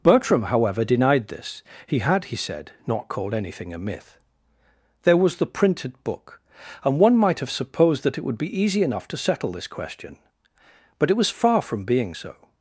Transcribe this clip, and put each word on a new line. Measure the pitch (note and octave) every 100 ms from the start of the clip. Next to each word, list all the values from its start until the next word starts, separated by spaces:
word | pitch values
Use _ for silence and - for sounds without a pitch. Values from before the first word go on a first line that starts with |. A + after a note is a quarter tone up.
Bertram | E3 B3 - D#3+
however | F#2+ A#2+ A2 G2
denied | A2+ B2 C3 C#3 G#2
this. | - - - _ -
He | - C#3
had, | G2+ F#3
he | -
said, | A2 - D2+ - _ -
not | A2 -
called | - G2
anything | A2 F#2 - F2
a | E2+
myth. | G2 E2 - _ _ _ _ _ _ _ _ _
There | - F3
was | F#3 -
the | E3
printed | - G3 F3+ C3+ _
book, | - - - - _ - - -
and | C#3 C#3+
one | G#3+ A#3+
might | G3+ E3
have | C3
supposed | - C3 - E3 D3
that | C#3+ -
it |
would | - A2+
be | D#3+ F#3+
easy | G#3 G3
enough | E3 G#2 -
to | D#3
settle | - - G#2
this | F2 -
question. | - D#2+ - - - _ _ _ _ _ _ _ _
But | D3+
it | G#3+
was | G#3
far | - A#3 A3+
from | - A2
being | F#2+ B2+ G2+
so. | E2 - - _ _